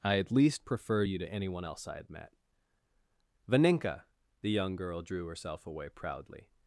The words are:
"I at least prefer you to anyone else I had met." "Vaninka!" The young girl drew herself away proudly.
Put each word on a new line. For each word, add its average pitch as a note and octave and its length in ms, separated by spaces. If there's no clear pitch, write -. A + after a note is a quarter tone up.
"I G2+ 140
at F#2+ 140
least C#3+ 340
prefer A2 380
you G2 160
to F2 140
anyone F#2 340
else D#2+ 240
I D2+ 80
had D#2+ 120
met." D#2 260
"Vaninka!" C#3 560
The G#2 100
young F#2+ 240
girl F2 260
drew F2+ 240
herself E2 400
away D#2 240
proudly. - 600